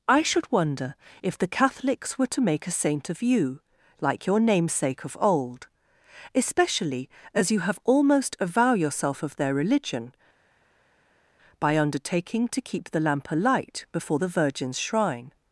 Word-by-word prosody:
I 275 +5 +7
should 340 0 +1
wonder 140 -5 0 0.3
if 185 -4 -3
the 190 - 0
Catholics 265 +5 0
were 260 -1 +2
to 275 - -2
make 155 - 0
a - - -4
saint 150 -4 -1
of 175 - -6
you, 220 - +1 0.4
like 140 -2 -1
your 195 +3 +3
namesake 165 - +2
of 145 - -9
old; 135 - +1 0.7
especially 205 - +1 0.2
as 205 -2 +2
you 215 - +3
have 210 - -2
almost 280 +2 +4
avow 230 +7 +3
yourself 145 - -1
of 150 -2 -6
their 140 -2 -1
religion, 140 - -1 1.4
by 150 +1 +2
undertaking 175 - -1
to 265 +2 -3
keep 190 -7 -8
the 165 - -1
lamp 145 -3 -1
alight 235 +11 0
before 165 -3 -2
the 185 - -1
Virgin's 140 -6 -1
shrine." 160 - -1
170 Hz, 150 wpm, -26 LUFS, 145-230 Hz, 1.4 s, I